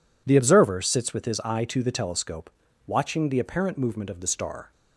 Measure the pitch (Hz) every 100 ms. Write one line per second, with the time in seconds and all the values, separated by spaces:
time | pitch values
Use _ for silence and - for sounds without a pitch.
0 | _ _ - 139 123 196 127 92 - 127
1 | - 113 117 104 113 113 117 131 123 120
2 | 95 85 - 80 - _ _ _ - 110
3 | - 165 151 131 117 170 190 151 123 107
4 | 101 87 87 - 82 - - _ _